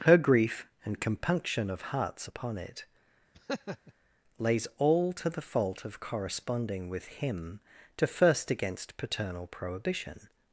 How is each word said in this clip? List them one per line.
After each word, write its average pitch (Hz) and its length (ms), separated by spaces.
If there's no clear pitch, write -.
Her 170 120
grief 123 500
and 107 160
compunction 120 680
of 92 120
hearts - 460
upon 117 320
it. - 280
Lays 113 300
all 170 360
to - 140
the 160 140
fault 98 440
of 107 140
corresponding 101 920
with 92 160
him 95 540
to 151 100
first - 440
against - 480
paternal 90 480
prohibition. - 840